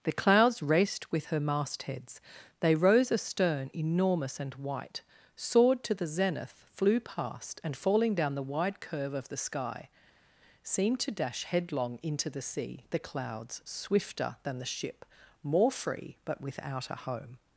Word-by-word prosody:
The 160 - +1
clouds 210 - +6
raced 160 +7 +3
with 160 -2 -1
her 155 - 0
mastheads; 140 -3 -3 0.4
they 165 -1 +5
rose 200 +10 +6
astern 170 -11 +1
enormous 165 -4 +1
and 135 -2 -6
white, 140 +1 -7 0.3
soared 245 +2 +5
to 215 - +1
the 180 -4 -4
zenith, 180 +2 -2
flew 205 +5 +4
past, 195 -7 -7
and 150 -5 -4
falling 215 +6 +3
down 150 -5 +1
the 140 -1 -5
wide 170 +8 -1
curve 140 -4 -5
of 135 -2 -5
the - - -8
sky, - - -4 0.7
seemed 225 +6 +1
to - - 0
dash 155 - -3
headlong 145 -9 -2
into 155 -1 -2
the 140 - -7
sea - - -6
the - - -1
clouds 115 +2 -7
swifter 200 -1 -2
than 140 -3 -5
the 125 - -8
ship, - - -5 0.4
more 175 - +4
free, - - -6
but - - -5
without 130 -2 -7
a - - -5
home. 125 0 -8
160 Hz, 155 wpm, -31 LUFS, 140-195 Hz, 0.7 s, clouds